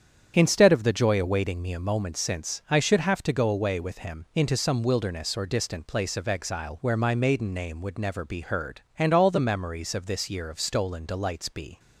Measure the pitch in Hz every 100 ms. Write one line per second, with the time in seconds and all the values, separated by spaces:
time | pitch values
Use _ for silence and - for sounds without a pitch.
0 | _ _ _ 170 170 - 202 151 113 101
1 | 113 104 90 98 98 87 92 87 95 107
2 | 95 80 - 87 - - - 151 - 202
3 | 165 190 - 127 113 104 104 92 90 -
4 | 87 80 - 165 147 131 - 127 117 123
5 | 98 82 - - 95 117 - 85 - 117
6 | 95 - 95 95 - 87 78 78 127 113
7 | 117 120 131 135 107 92 85 80 95 90
8 | 104 95 80 87 80 92 73 - _ -
9 | 160 165 190 180 123 98 87 82 82 101
10 | 90 95 - 92 82 78 - 120 95 87
11 | 80 92 98 85 - - 71 - _ _